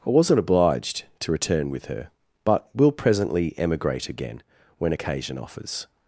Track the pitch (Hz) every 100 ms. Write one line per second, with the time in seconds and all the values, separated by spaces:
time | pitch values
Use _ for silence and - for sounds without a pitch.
0 | - 135 170 139 87 90 87 64 - -
1 | - _ - 78 - 82 71 65 - 57
2 | - _ _ _ - 107 _ 117 143 143
3 | 120 101 101 87 82 - 82 80 76 65
4 | - 64 62 57 _ _ _ _ 85 80
5 | - 69 64 65 57 - - - - _